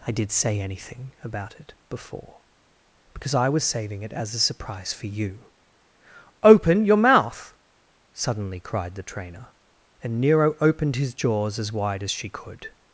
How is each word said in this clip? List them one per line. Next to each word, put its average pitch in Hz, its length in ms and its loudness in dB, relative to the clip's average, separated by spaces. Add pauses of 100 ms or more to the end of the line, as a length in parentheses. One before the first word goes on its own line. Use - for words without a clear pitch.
I 123 40 -4
did 107 200 -4
say 107 280 0
anything 110 540 -10 (100)
about 104 360 -10
it - 140 -20 (160)
before, - 520 -14 (720)
because 135 220 -6
I 127 140 2
was 147 140 0
saving 104 380 -6
it 107 120 -10
as 110 200 -8
a 117 60 -6
surprise - 540 -4
for - 140 -10
you. 101 380 -6 (960)
"Open 214 420 10
your 202 120 6
mouth!" 214 580 2 (560)
suddenly 101 480 -4
cried 90 360 -6
the 98 80 -10
trainer, 87 460 -14 (520)
and 117 180 -4
Nero 151 400 4
opened 156 360 2
his 131 180 -2
jaws 107 460 -2
as 107 120 -4
wide 101 300 -4
as 98 100 -6
she - 200 -8
could. - 420 -14 (220)